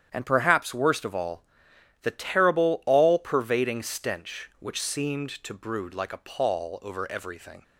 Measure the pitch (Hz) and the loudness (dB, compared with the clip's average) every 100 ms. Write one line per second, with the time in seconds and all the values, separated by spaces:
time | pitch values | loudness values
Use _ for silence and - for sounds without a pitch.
0 | _ 127 - 131 143 165 - 123 147 151 | _ -10 2 2 4 2 2 0 0 0
1 | 110 95 87 85 _ _ _ _ _ _ | -4 -4 -4 -8 _ _ _ _ _ _
2 | - - - 190 185 165 165 160 - 139 | -6 -6 -2 4 4 6 2 2 4 6
3 | 160 170 - 139 117 120 123 117 - - | 8 4 2 0 2 0 2 -2 -6 -6
4 | 120 87 85 - - _ 107 - - - | -4 -6 -8 -14 -16 _ -8 -6 -4 -2
5 | 147 143 143 - - 101 110 113 87 92 | -2 -4 -6 -10 -12 -12 -6 -6 -4 -6
6 | 95 95 - - 127 87 85 95 101 92 | -6 -6 -12 0 0 0 -4 -10 -8 -6
7 | 95 104 92 85 - 87 _ | -6 -6 -8 -14 -16 -20 _